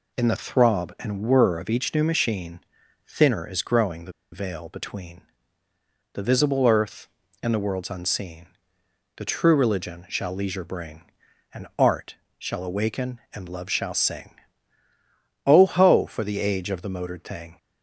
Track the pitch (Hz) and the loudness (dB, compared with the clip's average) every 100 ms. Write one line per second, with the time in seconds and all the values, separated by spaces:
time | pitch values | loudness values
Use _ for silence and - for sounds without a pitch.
0 | _ - 120 104 - - 120 98 92 - | _ 0 0 0 0 4 4 4 -4 -8
1 | 107 101 110 131 110 82 90 120 - 156 | -6 -4 2 4 4 2 -2 -2 -2 -2
2 | 156 160 - 101 85 87 _ _ _ _ | 0 0 -2 -4 -8 -12 _ _ _ _
3 | _ - 147 98 85 92 - 117 104 82 | _ 2 2 2 -4 -8 0 2 2 -4
4 | 85 - _ 87 95 85 85 90 - 98 | -10 -16 _ -8 -6 -6 -10 -10 -10 -10
5 | 87 85 _ _ _ _ _ _ _ _ | -12 -18 _ _ _ _ _ _ _ _
6 | _ - 101 127 143 135 127 110 107 - | _ -6 0 2 2 4 4 4 0 -8
7 | - _ _ _ 117 110 101 95 87 92 | -20 _ _ _ -2 -2 -2 -4 -6 -8
8 | 85 - 92 82 85 _ _ _ _ _ | -6 -6 -8 -14 -20 _ _ _ _ _
9 | _ - 104 - 170 151 120 98 90 85 | _ -10 -8 2 4 4 4 2 -4 -12
10 | 90 - 92 95 98 92 85 92 80 80 | -10 -6 -6 -4 -4 -4 -8 -8 -10 -14
11 | _ _ _ _ _ - - - 127 80 | _ _ _ _ _ -14 -12 2 2 2
12 | - - _ _ - 95 90 95 110 - | -8 -20 _ _ -8 -6 -4 -2 -2 -2
13 | 127 123 _ 104 87 90 92 - 92 92 | -8 -8 _ -12 -10 -10 -6 -4 -4 -4
14 | - 78 - _ _ _ _ _ _ _ | -4 -6 -14 _ _ _ _ _ _ _
15 | _ _ _ _ - 160 190 180 185 117 | _ _ _ _ 6 8 8 6 6 6
16 | 82 - 104 101 101 98 92 90 98 92 | 2 -4 -4 -2 -2 -2 -4 -6 -4 -6
17 | 90 90 - 90 82 87 _ _ | -6 -8 -10 -12 -12 -18 _ _